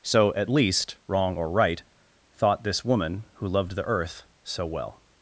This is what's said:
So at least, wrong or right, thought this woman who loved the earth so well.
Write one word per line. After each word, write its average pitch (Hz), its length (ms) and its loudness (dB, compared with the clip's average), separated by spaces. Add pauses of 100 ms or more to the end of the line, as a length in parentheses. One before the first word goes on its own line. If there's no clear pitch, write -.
So 104 320 4
at 101 160 -2
least, 117 480 0 (100)
wrong 95 300 0
or 80 140 -2
right, 90 340 2 (500)
thought 101 300 2
this 101 220 -4
woman 101 480 0
who 101 140 -6
loved 95 260 0
the 92 100 -4
earth 87 380 -4 (220)
so - 200 -6
well. 73 360 -8 (220)